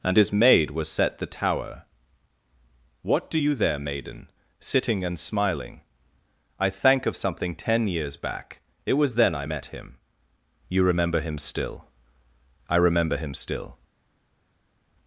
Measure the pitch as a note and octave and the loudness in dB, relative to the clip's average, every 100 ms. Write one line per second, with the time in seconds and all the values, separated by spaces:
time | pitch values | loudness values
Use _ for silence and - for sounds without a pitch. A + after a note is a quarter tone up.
0 | F#2 F#2+ G2+ G2+ B2 G2+ D2+ D2+ D#2 - | 4 4 4 4 6 6 2 -2 -2 0
1 | E2+ - E2+ - G2 D#2 G#1+ G#1+ _ _ | 0 -2 -10 -2 -2 -2 -4 -12 _ _
2 | _ _ _ _ _ _ _ _ _ _ | _ _ _ _ _ _ _ _ _ _
3 | F#2+ D3 - D#3+ C#3+ C3 F2+ D2 C#2+ C#2+ | -2 -2 0 0 0 2 0 0 -4 -6
4 | C#2 A1+ - _ _ _ - B2+ A2+ G2+ | -8 -14 -18 _ _ _ -2 0 0 -2
5 | F2+ F2 - G#2+ G2+ D#2 A#1+ G#1+ _ _ | -2 -2 -2 0 0 -2 -8 -14 _ _
6 | _ _ _ _ _ _ G2 - C3 C3+ | _ _ _ _ _ _ -2 2 2 4
7 | A#2 - G2 E2 F2+ E2 - A#2 G#2+ E2+ | 0 -2 -4 -2 -6 -4 -2 0 0 -2
8 | D2 - C2+ B1+ - - _ _ - C#3 | -4 -6 -8 -8 -12 -20 _ _ -2 2
9 | C#3+ A2+ G#2+ D2+ C#2+ D2 - C2 G1+ - | 2 4 2 2 -4 -6 -8 -14 -14 -20
10 | _ _ _ _ _ _ _ F#2 F#2 F2 | _ _ _ _ _ _ _ 2 4 4
11 | E2+ E2 D#2 D2+ - - B1+ A1+ - _ | 2 0 -2 -2 -2 -2 -4 -6 -18 _
12 | _ _ _ _ _ _ - F2 F2 E2+ | _ _ _ _ _ _ -2 2 4 4
13 | E2 C#2+ D2+ C#2 - C2+ G1+ - _ _ | 0 -2 -4 -6 -4 -6 -8 -16 _ _
14 | _ _ _ _ _ _ _ _ _ _ | _ _ _ _ _ _ _ _ _ _